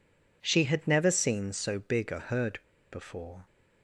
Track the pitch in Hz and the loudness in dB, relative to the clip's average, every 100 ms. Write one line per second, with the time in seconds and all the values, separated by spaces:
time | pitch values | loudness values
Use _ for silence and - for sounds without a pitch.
0 | _ _ _ _ - 175 139 160 - 151 | _ _ _ _ 0 2 4 0 4 4
1 | 180 - - 104 98 - - 101 - 120 | 4 2 0 0 -2 -4 -4 -4 0 -2
2 | 104 85 - 123 117 - _ _ _ 92 | 0 -8 -4 -2 -2 -6 _ _ _ -14
3 | - 92 85 90 92 _ _ _ | -10 -10 -10 -14 -20 _ _ _